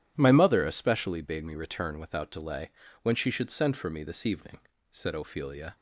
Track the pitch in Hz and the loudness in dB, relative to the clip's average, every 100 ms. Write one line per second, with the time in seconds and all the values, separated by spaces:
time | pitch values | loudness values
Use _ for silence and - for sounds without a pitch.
0 | _ - 135 139 185 107 76 - - 113 | _ 4 8 8 8 6 2 0 0 0
1 | - 85 76 78 80 78 78 - 85 78 | -2 -6 -6 -6 -6 -10 -10 -6 -6 -6
2 | 80 80 78 82 78 71 78 _ - - | -8 -8 -6 -8 -8 -8 -10 _ -20 -6
3 | 113 117 127 - 127 - 147 131 87 80 | -2 0 -2 -2 -2 0 0 0 -6 -6
4 | 76 - 117 87 - - _ _ _ - | -6 -4 -2 -4 -8 -20 _ _ _ -8
5 | 90 78 73 76 69 71 78 - | -6 -6 -8 -8 -8 -10 -12 -14